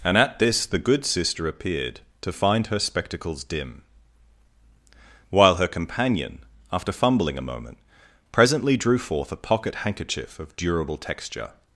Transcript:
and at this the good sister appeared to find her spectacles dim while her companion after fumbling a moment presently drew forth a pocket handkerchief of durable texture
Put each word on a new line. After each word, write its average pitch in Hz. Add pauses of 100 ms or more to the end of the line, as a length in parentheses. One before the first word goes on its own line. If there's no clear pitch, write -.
and 90
at 131
this 113
the 92
good 139
sister 82
appeared 76 (200)
to 95
find 107
her 104
spectacles 85
dim 69 (1500)
while 95
her 90
companion 87 (340)
after 90
fumbling 95
a 65
moment 60 (540)
presently 135
drew 120
forth 73
a 92
pocket -
handkerchief -
of 80
durable 82
texture - (260)